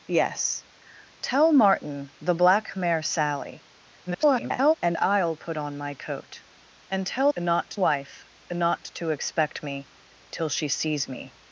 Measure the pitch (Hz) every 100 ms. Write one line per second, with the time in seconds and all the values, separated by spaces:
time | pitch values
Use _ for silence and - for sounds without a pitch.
0 | - 175 131 143 - - - - - -
1 | - - - 262 320 294 202 - 151 143
2 | 139 - 160 170 180 202 214 190 180 165
3 | 156 - 151 143 - 151 - - - -
4 | - 175 302 254 233 - 285 320 175 175
5 | 180 202 170 160 - 156 147 143 143 143
6 | - 139 - - - - - - - 190
7 | 185 - 277 285 175 170 - - 175 143
8 | 139 - - - - 175 170 170 - -
9 | 165 151 - - 151 - 147 139 135 -
10 | - - - - 160 - 147 - 156 151
11 | 139 131 131 - -